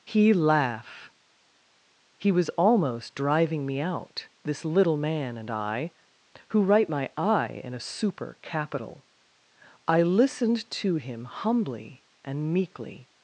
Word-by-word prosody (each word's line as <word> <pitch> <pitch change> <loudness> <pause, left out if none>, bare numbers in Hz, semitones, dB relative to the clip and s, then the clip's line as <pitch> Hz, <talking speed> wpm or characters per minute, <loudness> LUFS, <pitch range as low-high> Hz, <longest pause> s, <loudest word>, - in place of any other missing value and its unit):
He 215 0 +6
laugh! 150 - +1 1.1
He 200 - +2
was 180 -2 +2
almost 170 - +2
driving 150 +1 +1
Me 135 0 -3
out, 170 +3 -5 0.2
this 150 +1 -5
little 165 -1 +3
man, 145 -5 -3
and 110 +1 -9
I, 110 +9 -3 0.6
who 215 -2 +4
write 205 +1 +5
my 140 -4 -3
"I" 215 +1 +1
in 125 -1 -9
a 125 - -8
super 205 - -5
capital, 150 -7 -6 0.8
I 165 +1 +5
listened 230 +4 +2
to 190 -5 -1
him 125 -5 -8
humbly 130 - -3 0.2
and 150 +4 -4
meekly. 175 -8 -4
155 Hz, 125 wpm, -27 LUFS, 135-195 Hz, 1.1 s, He